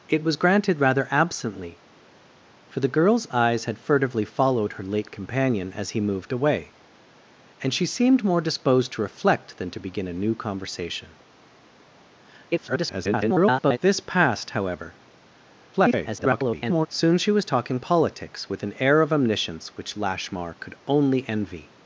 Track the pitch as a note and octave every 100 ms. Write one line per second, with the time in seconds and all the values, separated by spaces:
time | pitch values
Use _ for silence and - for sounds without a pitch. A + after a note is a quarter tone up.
0 | - D#3 D#3 D3 F3 G3+ G3+ D#3 C3+ B2+
1 | C3 C#3 E3+ - A#2+ F#2+ F2 E2+ _ -
2 | - - - - _ - _ - B2+ D#3
3 | F3+ A#3 - B2 A#2 A#2 A#2 G#2+ - C#3+
4 | C3 A#2+ G#2 - C3+ B2+ G#2 - F#2+ G#2
5 | G#2 - F#2+ B2+ C3+ A2 F#2 G#2 G2 A2+
6 | G#2 F#2+ - B2 D3 A2 D2+ - - -
7 | - - _ - - _ C3+ - F3+ -
8 | B3 C4 G3 E3+ D#3+ - C#3+ B2+ A#2 -
9 | G2+ - G3 E3 - - F#2 F2+ F#2+ G2
10 | F#2 F2 G#2 A2+ G#2+ G2 G2 - A2 -
11 | - - - - - - - - - -
12 | - _ - - - E3+ - F#3+ E3+ F#2+
13 | F#2+ A2 A2 F3 G3 C3 C#3+ C3 F#3 G3
14 | - F3+ D3+ G#2 - A2 F#2+ E2 E2 -
15 | - - _ - - - - - F#3+ A#2
16 | A2+ G#2+ C3 B2 C3 F#2 A#2 E3 D3+ -
17 | E3 F3 - G#3 - B2+ - B2+ - F3
18 | A#2+ - E2 - - G2 G#2 - C3 D3+
19 | D3+ D#3 A#2+ G2+ - E2 - - - G#2+
20 | G2+ F#2+ - F#2 E2+ E2 - - - D3
21 | C#3 C3 B2+ G#2+ G2 F2 D2+ -